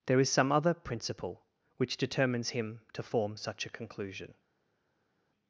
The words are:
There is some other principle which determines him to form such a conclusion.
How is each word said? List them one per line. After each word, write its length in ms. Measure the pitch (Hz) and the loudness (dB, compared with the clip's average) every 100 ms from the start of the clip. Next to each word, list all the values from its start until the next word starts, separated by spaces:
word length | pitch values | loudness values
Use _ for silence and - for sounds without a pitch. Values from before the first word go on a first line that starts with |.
| - | 4
There 120 | 131 | 4
is 120 | 131 | 6
some 200 | - 135 | 4 4
other 220 | 147 160 | 4 4
principle 720 | 165 - 117 - - 95 90 _ _ _ _ | 0 -6 -6 -6 -6 -8 -10 _ _ _ _
which 200 | 127 - | -2 0
determines 520 | 127 - 131 120 117 | -2 2 2 2 -2
him 320 | 123 107 113 _ | -4 -4 -8 _
to 100 | - | -10
form 340 | - 123 104 107 | -2 0 0 -4
such 300 | - 104 113 | -8 -6 -10
a 40 | |
conclusion. 640 | - 113 - 98 98 90 - _ _ _ _ _ _ _ _ _ _ | -10 -12 -8 -8 -8 -14 -18 _ _ _ _ _ _ _ _ _ _